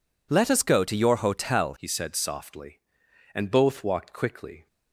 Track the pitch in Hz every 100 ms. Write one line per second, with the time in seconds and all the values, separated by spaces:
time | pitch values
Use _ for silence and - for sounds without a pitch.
0 | _ _ _ 160 240 254 - 120 92 107
1 | 117 120 104 98 - 120 78 69 - -
2 | 82 - - 73 - 76 71 _ _ _
3 | _ _ _ - 101 131 135 - 101 90
4 | - - 120 - 67 78 _ _ _